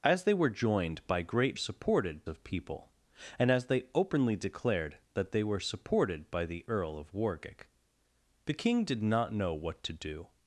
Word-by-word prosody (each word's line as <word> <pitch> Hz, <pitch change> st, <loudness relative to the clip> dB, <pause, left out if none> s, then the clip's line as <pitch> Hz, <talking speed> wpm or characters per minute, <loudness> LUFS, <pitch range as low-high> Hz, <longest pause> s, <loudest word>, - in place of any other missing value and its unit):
As 180 Hz, 0 st, +5 dB
they 210 Hz, -, +6 dB
were 170 Hz, -8 st, +4 dB
joined 100 Hz, -7 st, 0 dB
by 90 Hz, -2 st, +1 dB
great 120 Hz, +10 st, +1 dB
supported 75 Hz, 0 st, 0 dB
of 80 Hz, -, -9 dB
people, -, -, -7 dB, 0.5 s
and 125 Hz, +1 st, +6 dB
as 125 Hz, 0 st, +3 dB
they 130 Hz, -1 st, +1 dB
openly 140 Hz, -, +3 dB
declared 95 Hz, -, -2 dB, 0.2 s
that -, -, -1 dB
they 105 Hz, -1 st, +1 dB
were 105 Hz, -2 st, -1 dB
supported 75 Hz, -2 st, 0 dB
by 85 Hz, -1 st, -2 dB
the 85 Hz, 0 st, -8 dB
Earl 95 Hz, -9 st, -2 dB
of 75 Hz, +5 st, -15 dB
Warwick, 105 Hz, -6 st, -4 dB, 0.8 s
the 155 Hz, -, 0 dB
King 235 Hz, +8 st, +3 dB
did 130 Hz, -, -2 dB
not 110 Hz, +1 st, +2 dB
know 95 Hz, -6 st, 0 dB
what 80 Hz, +1 st, -7 dB
to -, -, -2 dB
do. 75 Hz, +1 st, -9 dB
105 Hz, 180 wpm, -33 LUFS, 85-125 Hz, 0.8 s, they